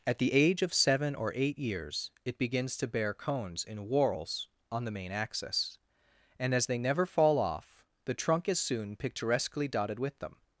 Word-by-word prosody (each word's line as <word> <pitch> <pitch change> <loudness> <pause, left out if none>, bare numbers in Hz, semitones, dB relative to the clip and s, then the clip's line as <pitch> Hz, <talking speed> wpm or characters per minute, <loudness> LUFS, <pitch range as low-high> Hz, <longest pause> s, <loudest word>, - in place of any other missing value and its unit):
At 125 -1 +2
the 130 0 +2
age 165 +7 +6
of 180 - -1
seven 140 +1 +5
or 110 -6 -3
eight 140 +3 0
years 95 - -4 0.2
it 125 -1 -6
begins 130 0 -1
to 135 - -2
bear 110 -3 -1
cones 100 - -4
in 105 -2 -10
whorls 135 +3 +1 0.2
on 115 +1 -3
the 115 - -4
main 95 -3 -8
axis, 105 +2 -2 0.6
and 125 0 +1
as 125 -1 +4
they 125 -1 -2
never 140 +9 +2
fall 155 -4 +5
off, - - -3 0.2
the - - -2
trunk 165 +4 +1
is 185 -3 +2
soon 110 - -2
picturesquely 125 +4 -1
dotted 105 -4 -2
with 140 +2 -3
them. - - -10
125 Hz, 185 wpm, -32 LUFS, 110-140 Hz, 0.6 s, age